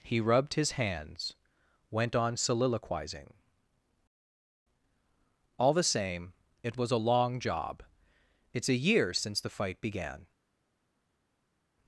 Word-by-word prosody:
He 115 - -1
rubbed 120 +6 +3
his 150 -2 +2
hands 85 - -4 0.6
went 115 +2 0
on 115 0 +1
soliloquizing: 115 - -1 2.3
"All 135 +4 +6
the 180 - +3
same, 90 - 0 0.3
it 120 +1 -5
was 120 0 -1
a 120 - +4
long 125 +2 +2
job. - - -4 0.7
It's - - -1
a - - +5
year 180 - +4
since 105 -2 +1
the - - -7
fight 95 -4 -5
began. 100 - -6
115 Hz, 110 wpm, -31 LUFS, 100-125 Hz, 2.3 s, All